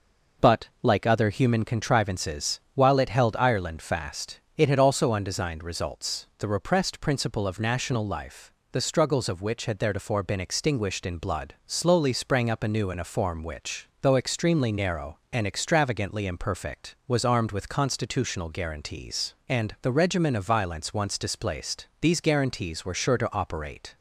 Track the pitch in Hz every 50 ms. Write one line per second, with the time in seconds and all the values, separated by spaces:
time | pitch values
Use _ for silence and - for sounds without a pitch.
0 | _ _ _ _ _ _ _ _ - 123 113 - - - _ _ - 127 107 95
1 | - 113 113 107 113 107 - - 135 120 117 113 107 - 120 110 - - 135 113
2 | 104 101 92 - - 95 76 - - - - - _ _ _ 135 131 131 143 131
3 | 131 - 104 131 123 113 - - 123 127 117 98 90 82 82 78 - - 98 82
4 | 76 71 - - - - - - _ _ _ - 156 127 143 127 135 139 131 -
5 | 165 127 110 104 101 98 92 - 92 85 82 78 78 85 85 - 95 76 64 _
6 | - - - - - _ _ _ - 104 104 98 _ - 180 190 175 - - -
7 | - - 139 123 - 120 - 113 101 98 87 101 107 113 120 127 - - 127 113
8 | 107 101 95 78 69 - - - - - _ _ _ _ - 135 117 - - 175
9 | 156 135 151 131 107 - 120 82 98 107 117 - - - 110 - 120 107 95 101
10 | - - 110 101 92 - 107 95 90 - - - - 160 147 120 104 92 - -
11 | - 95 87 82 - 95 85 76 67 - - _ _ - - - - 165 180 175
12 | 147 135 117 - - - 143 127 117 117 113 - - 107 107 110 104 92 87 90
13 | 85 - - 123 101 90 82 80 80 82 80 - _ - - - - _ _ _
14 | - 139 135 127 - - - - - 170 170 156 127 113 107 101 101 92 85 76
15 | 71 73 76 _ _ _ - 123 107 98 - - - - 175 156 147 127 110 -
16 | 104 90 92 107 101 95 90 - - 107 92 - - 78 64 _ - - - _
17 | _ - 120 113 - 123 123 120 113 107 104 98 - - - - 139 135 - -
18 | 131 - - 135 117 - - 98 85 82 76 98 87 80 78 73 - - - 73
19 | 64 58 - - - - - _ _ - 135 120 110 104 - _ - 131 120 151
20 | 175 180 - 185 165 156 123 104 90 104 113 110 98 87 82 78 - - - 107
21 | 101 101 - - - 107 - _ - 101 80 65 - - - - - _ _ _
22 | - 156 175 - - 156 151 143 135 127 - - 104 85 78 - - 95 90 -
23 | - 147 127 110 117 - - 101 87 _ - 78 76 73 - - - - - _